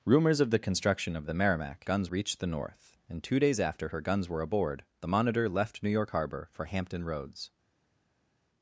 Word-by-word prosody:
Rumors 155 +6 +6
of 145 - +5
the 110 - +5
construction 95 -3 0
of 80 -1 -8
the 80 - -3
Merrimac 85 -7 +1
guns 95 -1 0
reached 100 +3 -2
the 95 - -2
North, 80 -4 -7
and 85 -1 -9
two 130 - +2
days 145 -1 +4
after 80 0 -2
her 80 -1 -6
guns 95 +1 0
were 80 -2 -3
aboard, 75 -4 -1 0.2
the 90 - -9
Monitor 115 +4 +3
left 100 +4 -2
New 105 - +1
York 105 -1 +1
harbor - - -3
for 80 - -7
Hampton 90 -1 -5
Roads. 75 -5 -7
95 Hz, 195 wpm, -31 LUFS, 80-105 Hz, 0.2 s, Rumors